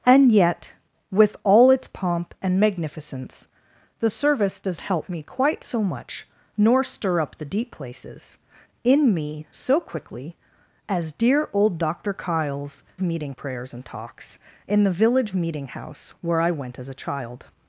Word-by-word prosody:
And 255 0 +8
yet, 180 -5 +3 0.4
with 210 +2 +5
all 220 +6 +8
its 260 0 +4
pomp 175 -2 -3
and 185 0 +1
magnificence, 155 -9 -2 0.5
the 225 - +2
service 240 -5 +1
does 185 -4 -4
help 180 -4 -3
me 170 -3 -5
quite 265 - -1
so 230 -3 -2
much 195 - -5 0.3
nor 240 +6 +5
stir 185 -8 -1
up 155 - -3
the 155 - -8
deep 215 - -3
places, 125 -4 -12 0.5
in 265 -2 +5
me 155 -2 -5
so 285 +4 +1
quickly 160 - -10 0.5
as 175 -6 -2
dear 255 - +2
old 200 -3 +3
Doctor 170 +5 -2
Kyle's 145 -6 -4 0.2
meeting 165 -6 -3
prayers 130 -2 -8
and 125 +2 -11
talks - - -11 0.3
in 210 +1 +4
the 195 - +3
village 220 +3 +2
meeting 165 -6 -3
house 110 - -10
where 170 -1 0
I 170 +1 +2
went 130 -6 -8
as 130 +1 -9
a 135 - -9
child. 125 -3 -7
175 Hz, 155 wpm, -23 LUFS, 150-215 Hz, 0.5 s, And